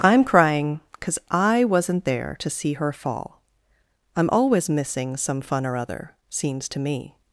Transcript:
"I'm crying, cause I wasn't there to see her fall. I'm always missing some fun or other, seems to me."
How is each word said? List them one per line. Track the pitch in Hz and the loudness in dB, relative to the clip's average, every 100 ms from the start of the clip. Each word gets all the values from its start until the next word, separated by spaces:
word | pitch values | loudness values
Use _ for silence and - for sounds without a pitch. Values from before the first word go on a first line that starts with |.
"I'm | 190 247 | 8 6
crying, | 262 180 156 147 147 151 _ - | 6 6 6 2 -2 -4 _ -10
cause | - - _ | -6 -6 _
I | 170 202 233 | 0 2 2
wasn't | 247 180 175 180 | 2 2 2 -2
there | 143 123 131 143 | -2 -4 -4 -6
to | - | -8
see | - 151 | -4 -4
her | 143 147 | -2 -4
fall. | 143 139 113 - _ _ _ _ _ _ _ _ | -4 -6 -6 -10 _ _ _ _ _ _ _ _
I'm | - 170 | -2 2
always | 220 262 208 165 | 2 4 2 2
missing | 147 139 - 131 135 | -2 -2 -6 -6 -6
some | - 135 | -4 -4
fun | - 135 131 | -4 -4 -2
or | |
other, | 123 120 - 160 _ _ | -4 -6 -10 -12 _ _
seems | - 147 135 - | -6 -4 -4 -8
to | 143 | -6
me." | 139 135 139 _ _ | -4 -6 -8 _ _